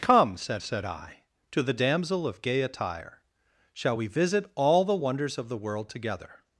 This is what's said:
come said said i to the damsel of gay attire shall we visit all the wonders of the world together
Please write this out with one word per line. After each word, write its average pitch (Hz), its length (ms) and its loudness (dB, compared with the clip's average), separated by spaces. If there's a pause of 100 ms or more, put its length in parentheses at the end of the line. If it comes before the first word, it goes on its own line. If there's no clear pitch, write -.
come 175 340 6
said 104 280 -6
said 101 300 -6
i 80 400 -10 (260)
to 156 100 0
the 127 120 0
damsel 156 520 0
of 113 160 -4
gay 131 200 0
attire 92 600 -6 (500)
shall 120 240 0
we 113 100 -2
visit 175 480 0
all 160 320 4
the 208 80 0
wonders 143 460 -2
of 117 100 -8
the 120 80 -4
world 107 320 -6
together 107 540 -8 (160)